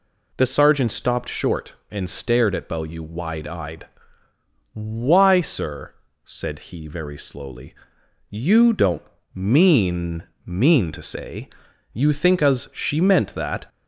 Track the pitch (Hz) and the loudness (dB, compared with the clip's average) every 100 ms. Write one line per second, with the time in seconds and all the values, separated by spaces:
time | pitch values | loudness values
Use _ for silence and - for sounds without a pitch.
0 | _ _ _ - 131 - 147 139 120 - | _ _ _ 0 0 4 4 4 0 0
1 | 131 120 - - 131 85 - - _ 104 | 0 -2 -4 -4 -2 -2 -4 -20 _ -6
2 | 92 - - 120 110 87 - 82 80 82 | -4 -4 0 2 2 0 -4 -4 -4 -8
3 | 80 82 82 80 71 85 78 80 - _ | -8 -6 -6 -6 -8 -8 -8 -10 -16 _
4 | _ _ _ _ _ _ _ 110 107 113 | _ _ _ _ _ _ _ -10 -6 -4
5 | 123 180 196 185 - - 80 71 - _ | 2 4 6 4 0 -4 -4 -6 -12 _
6 | _ _ _ - 80 76 - 85 78 80 | _ _ _ -8 -6 -6 -10 -12 -8 -8
7 | 76 73 - - 69 62 73 _ _ _ | -8 -8 -8 -8 -10 -12 -16 _ _ _
8 | _ _ _ 104 139 220 240 196 98 78 | _ _ _ -4 2 4 4 4 2 2
9 | _ _ _ 92 98 135 190 143 92 87 | _ _ _ -4 2 4 6 6 4 0
10 | 87 82 - _ - 90 131 156 85 73 | -2 -4 -10 _ -6 2 4 4 2 -4
11 | - - 64 87 135 - _ _ _ - | -6 -6 -8 -10 -12 -20 _ _ _ -2
12 | 147 147 180 180 147 127 - - - 151 | 0 2 2 2 2 0 -4 -8 -4 0
13 | 190 180 98 - 73 95 - _ | 2 2 0 -4 -6 -6 -10 _